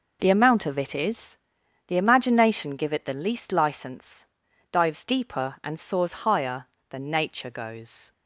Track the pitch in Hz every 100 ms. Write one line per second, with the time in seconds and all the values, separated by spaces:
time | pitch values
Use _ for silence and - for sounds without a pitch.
0 | _ _ 185 202 254 233 156 139 135 139
1 | 170 226 - - _ _ _ _ _ 180
2 | 202 254 247 233 226 - 147 139 151 151
3 | - 135 180 233 - 180 151 - 127 131
4 | - - - _ _ _ _ 180 165 156
5 | - 262 240 - 131 139 156 156 - 185
6 | 175 - 220 190 131 127 - _ _ 135
7 | 139 160 160 - 127 120 113 113 113 -
8 | - _